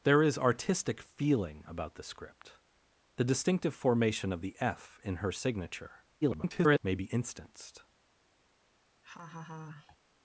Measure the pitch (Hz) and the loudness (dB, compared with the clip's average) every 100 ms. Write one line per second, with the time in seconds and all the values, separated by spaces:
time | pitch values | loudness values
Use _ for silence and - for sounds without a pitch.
0 | 147 147 156 143 135 151 - 180 - 110 | 6 6 6 4 2 2 0 -2 -2 -6
1 | - - 143 131 82 76 76 85 78 - | -10 -2 2 2 2 -8 -12 -8 -8 -10
2 | - - 76 _ - - _ _ _ _ | -16 -14 -18 _ -20 -20 _ _ _ _
3 | _ - 123 131 - 180 160 - 131 117 | _ -2 2 2 2 2 0 2 2 4
4 | 113 107 95 87 95 - 123 - - - | 4 2 -4 -4 -6 -2 -2 -2 -14 -10
5 | 104 90 107 - 127 107 82 - 80 - | -6 -2 -4 -2 -4 -4 -6 -10 -14 -20
6 | _ _ 143 78 175 - 160 147 95 92 | _ _ -2 0 -4 2 4 4 2 -2
7 | 95 117 120 - 78 - - - _ _ | -2 -4 -4 -12 -16 -20 -20 -20 _ _
8 | _ _ _ _ _ _ _ _ _ _ | _ _ _ _ _ _ _ _ _ _
9 | - - 165 165 160 160 156 151 - _ | -20 -20 -16 -14 -14 -14 -14 -16 -20 _
10 | _ _ | _ _